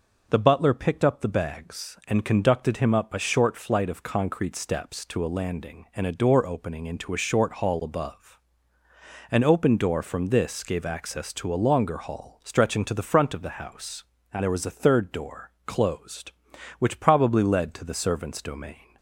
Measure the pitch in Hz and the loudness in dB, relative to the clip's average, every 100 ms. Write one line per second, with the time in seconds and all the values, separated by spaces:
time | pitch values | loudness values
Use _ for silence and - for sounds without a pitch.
0 | _ _ _ 110 107 143 156 131 - - | _ _ _ 4 6 6 4 2 -2 2
1 | 147 - 117 98 80 - - - - - | 2 2 -2 -2 -2 -8 -16 -16 -16 -16
2 | - 107 - 107 113 123 - 110 123 110 | -2 -2 2 2 4 2 0 0 2 2
3 | - 98 - - 120 - - 107 95 - | 0 -6 -2 2 2 0 -2 0 0 -6
4 | - 104 95 - 90 - - 82 - - | -4 -2 -2 -4 -6 -6 -6 -6 -6 -14
5 | - 92 82 90 92 87 - 80 - - | -8 -4 -2 -2 -4 -6 -10 -18 -14 -6
6 | 92 85 123 135 90 85 87 80 82 85 | -4 0 4 4 2 -8 -8 -8 -8 -8
7 | - 87 - 113 107 - 101 85 80 82 | -6 -6 0 0 0 -2 -2 -2 -4 -8
8 | 71 - _ _ _ _ _ _ _ _ | -8 -12 _ _ _ _ _ _ _ _
9 | - - - 117 135 165 151 110 95 82 | -20 -20 0 2 4 4 4 4 2 0
10 | - 90 92 120 80 - - 90 82 80 | -2 -4 2 0 0 -6 -6 -4 -4 -8
11 | - 73 - - 95 87 120 147 92 78 | -8 -10 -10 -8 -4 0 2 2 0 -6
12 | - 73 - _ - - 110 110 98 107 | -10 -12 -14 _ -2 2 2 0 -4 -6
13 | - 156 147 82 87 - - - - - | 2 2 2 -4 -10 -12 -14 -14 -16 -16
14 | _ _ _ 98 95 92 87 - 147 127 | _ _ _ -4 -2 -2 -4 2 4 4
15 | 92 82 73 - - _ - - 101 - | 0 -8 -10 -14 -20 _ -8 0 0 0
16 | - - - _ _ - - - 120 - | -12 -16 -16 _ _ -20 -20 -2 -2 2
17 | - 151 127 113 101 98 80 - 82 82 | 4 6 6 4 4 2 0 -8 -8 -4
18 | 95 82 73 - - 71 76 - _ _ | -2 -2 -6 -10 -10 -12 -14 -16 _ _